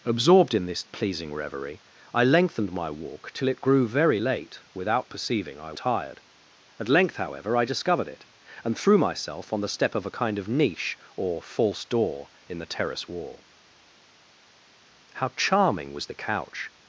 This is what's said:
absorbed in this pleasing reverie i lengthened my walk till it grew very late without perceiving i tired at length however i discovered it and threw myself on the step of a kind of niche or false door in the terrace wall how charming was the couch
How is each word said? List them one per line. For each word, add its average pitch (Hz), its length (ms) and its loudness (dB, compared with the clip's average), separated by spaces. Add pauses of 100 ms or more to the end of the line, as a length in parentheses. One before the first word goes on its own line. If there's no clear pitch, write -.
absorbed 131 500 6
in 92 100 2
this 87 260 -8
pleasing 82 420 -4
reverie 71 480 -8 (320)
i 120 100 4
lengthened 131 480 4
my 87 180 -4
walk 76 440 -10
till 135 140 -2
it 131 140 -2
grew 135 260 6
very 131 320 2
late 104 440 -4 (120)
without 107 360 -2
perceiving 90 500 -4
i 78 140 -10
tired 78 480 -2 (580)
at 107 100 -4
length 165 280 4
however 87 400 -2
i 120 80 4
discovered 131 420 0
it - 180 -16 (380)
and 117 140 -2
threw 202 200 6
myself 87 560 -2
on 107 60 -2
the 101 100 -2
step - 240 0
of 98 120 -2
a 95 120 -8
kind 107 220 0
of 95 80 -6
niche 117 500 -2 (200)
or 87 260 -2
false - 420 -2
door 85 440 0 (200)
in 87 100 -6
the 82 60 -6
terrace - 440 -4
wall 82 340 -10 (1700)
how - 200 -4
charming 107 580 2
was 73 140 -8
the - 80 -12
couch - 560 -6 (180)